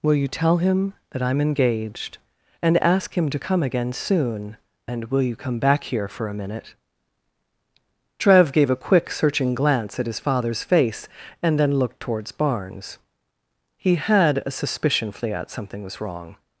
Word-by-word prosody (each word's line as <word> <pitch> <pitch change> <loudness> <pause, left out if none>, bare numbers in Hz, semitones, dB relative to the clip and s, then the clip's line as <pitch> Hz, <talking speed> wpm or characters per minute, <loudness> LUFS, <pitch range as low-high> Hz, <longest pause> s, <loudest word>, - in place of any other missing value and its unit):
Will 150 0 +4
you 140 -1 0
tell 165 +5 +2
him 190 +2 +1 0.2
that 130 - -5
I'm 130 +2 0
engaged, 125 -7 -1 0.4
and 170 0 +3
ask 185 +2 +1
him 165 -5 +1
to 145 - -3
come 185 +4 -1
again 125 -3 -2
soon, 115 - -2 0.3
and 115 0 -7
will 135 0 +2
you 125 -3 -1
come 125 -1 -5
back 140 +3 +3
here 110 -5 -3
for 110 +2 -6
a 105 - -7
minute?" 105 +2 -8 1.5
Trev 185 -6 +7
gave 145 -2 +4
a 130 0 -2
quick 180 -4 +4
searching 140 -4 +1
glance 125 -5 0
at 125 - -2
his 115 -1 -4
father's 125 -5 -1
face 135 -12 +1 0.4
and 160 -3 +2
then 140 -1 +3
looked 125 -3 -1
towards 110 -2 -5
Barnes. 120 -11 -4 0.8
He 185 - +2
had 170 -5 +3
a - - -5
suspicion 140 -4 -1
fliat 105 +1 -6
something 105 -3 -9
was 95 +1 -11
wrong. 85 -5 -9
130 Hz, 165 wpm, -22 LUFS, 115-150 Hz, 1.5 s, Trev